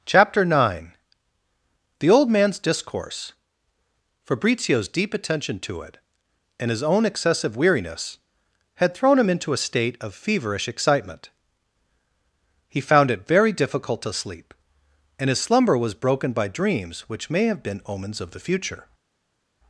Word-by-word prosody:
CHAPTER 200 +2 +6
nine 90 - +1 1.0
The - - +2
old 280 0 +7
man's 205 -4 +3
discourse, 165 0 -5 0.9
Fabrizio's 245 +4 0
deep 195 +6 -2
attention 160 - -4
to - - -9
it, - - -20 0.6
and 120 - -2
his 110 - -3
own 190 +9 +2
excessive 165 - -1
weariness, 125 - 0 0.6
had 180 0 +1
thrown 270 +5 +5
him 240 - +4
into 170 -4 -1
a - - -2
state 120 0 -1
of 110 -4 -10
feverish 105 - -3
excitement. 120 -3 -1 1.4
He 145 - -4
found 145 -1 +5
it 100 -4 -6
very 210 +6 +5
difficult 145 -7 -3
to - - -6
sleep, - - -8 0.6
and 135 - -1
his 130 - +2
slumber 240 - +4
was 115 -3 -2
broken 130 +4 -1
by 115 -3 -1
dreams 110 - -3
which 110 - -10
may 180 +8 +1
have 215 -4 -2
been 100 -1 -8
omens 100 +1 -8
of 90 - -11
the - - -16
future. 190 +2 -5
150 Hz, 145 wpm, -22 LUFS, -, 1.4 s, old